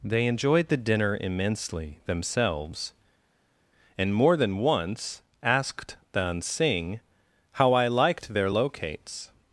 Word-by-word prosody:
They 115 Hz, +3 st, +1 dB
enjoyed 140 Hz, +8 st, +2 dB
the 150 Hz, -, +3 dB
dinner 110 Hz, -4 st, +1 dB
immensely 90 Hz, -5 st, -4 dB
themselves, 85 Hz, -3 st, -2 dB, 1.0 s
and 95 Hz, +1 st, 0 dB
more 135 Hz, +12 st, +5 dB
than 100 Hz, -, 0 dB
once 135 Hz, -, -1 dB, 0.2 s
asked 135 Hz, +3 st, 0 dB, 0.2 s
Than 90 Hz, -3 st, -2 dB
Sing 100 Hz, -, 0 dB, 0.5 s
how 130 Hz, -2 st, +5 dB
I 125 Hz, -1 st, +5 dB
liked 125 Hz, 0 st, +1 dB
their 100 Hz, -2 st, +1 dB
locates. 100 Hz, -, -4 dB
110 Hz, 115 wpm, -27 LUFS, 95-130 Hz, 1.0 s, more